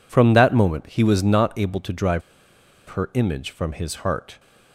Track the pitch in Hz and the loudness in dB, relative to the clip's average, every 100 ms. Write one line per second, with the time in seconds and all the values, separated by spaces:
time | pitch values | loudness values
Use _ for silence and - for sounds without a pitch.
0 | _ - 117 113 127 123 95 76 - - | _ 2 4 6 4 2 0 -2 -8 -2
1 | 110 101 101 104 113 - 98 95 - 90 | 2 2 2 0 0 -4 -6 -6 -8 -4
2 | 95 85 - _ _ _ _ _ - - | -2 -4 -6 _ _ _ _ _ -12 -8
3 | 92 127 107 69 - - 82 76 82 - | -6 -4 -4 -4 -10 -8 -8 -8 -10 -6
4 | 95 80 - - _ _ _ | -6 -6 -8 -20 _ _ _